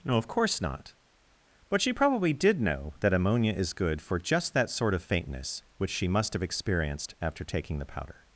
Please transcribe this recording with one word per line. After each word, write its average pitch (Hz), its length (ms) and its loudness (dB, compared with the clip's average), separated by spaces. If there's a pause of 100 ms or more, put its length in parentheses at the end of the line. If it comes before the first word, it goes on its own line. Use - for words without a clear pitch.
"No, 123 140 2
of 113 100 2
course - 340 0
not. 69 320 -6 (760)
But 196 120 2
she 247 120 0
probably 240 400 2
did 185 260 4
know 76 400 -2
that 101 140 4
ammonia 107 400 4
is 90 200 -2
good 80 280 0
for 90 180 -2
just 160 340 -2
that 123 160 2
sort 110 240 0
of 87 80 0
faintness 73 640 -4 (140)
which 95 120 -2
she - 180 -2
must 101 260 0
have 87 100 -2
experienced 82 800 -2
after 80 220 -4
taking 76 360 -4
the 71 60 -6
powder. - 500 -12